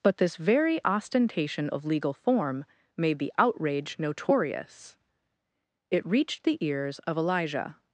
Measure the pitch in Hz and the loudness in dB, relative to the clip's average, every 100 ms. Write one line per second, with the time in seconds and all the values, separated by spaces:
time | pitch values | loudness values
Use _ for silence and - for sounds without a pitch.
0 | 208 - 175 - 165 254 320 320 - 208 | 4 4 0 2 2 4 2 0 0 0
1 | - 254 233 - 147 - 147 143 151 156 | 0 0 2 0 -4 -2 -4 -2 -2 -2
2 | 147 139 - 247 147 131 147 _ _ - | -2 -2 0 2 0 -4 -8 _ _ -2
3 | 165 147 143 - 240 - 156 143 143 - | 0 0 -2 2 2 2 -2 -2 -4 -4
4 | 156 151 - 269 151 - - - - _ | -4 -2 2 2 2 -4 -10 -18 -20 _
5 | _ _ _ _ _ _ _ _ _ 175 | _ _ _ _ _ _ _ _ _ -2
6 | 165 226 302 - - 311 151 139 139 139 | 2 0 0 -2 -2 0 -2 -2 -4 -6
7 | - 160 165 180 160 147 - - _ | -4 -2 0 0 -2 -4 -6 -12 _